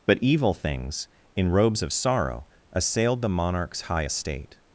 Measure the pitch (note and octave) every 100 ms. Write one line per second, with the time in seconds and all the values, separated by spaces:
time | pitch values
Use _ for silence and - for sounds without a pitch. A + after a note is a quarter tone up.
0 | - G2 B2+ D3+ A#2 - D#2 C2+ C2 -
1 | - _ _ - F2+ F#2 A2+ G#2+ - -
2 | B2+ B2+ C2+ A#1 - _ _ F#2 - A2+
3 | A#2 B2 A2+ F2+ F2 F2+ F2 - - E2+
4 | D2 - - C#2 C#2+ - _